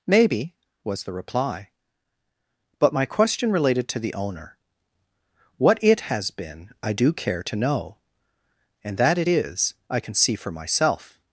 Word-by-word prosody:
'Maybe,' 185 - +4 0.3
was 100 -2 -5
the 95 - -9
reply. 115 +3 -4 1.1
'But - - +5
my 135 0 +1
question 220 - +1
related 130 - +2
to 120 - -3
the 110 -1 -5
owner. 95 -6 -8 1.0
What 220 - +5
it 220 0 +6
has 100 -2 -3
been 85 +2 -13
I 110 - -2
do 125 +9 +3
care 90 - -4
to - - -6
know, 125 +5 -2 0.9
and 105 -2 -8
that 125 +8 +4
it 170 0 +1
is 155 - +1 0.2
I - - 0
can - - -11
see - - +5
for - - -9
myself. 80 -1 -1
120 Hz, 155 wpm, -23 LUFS, -, 1.1 s, it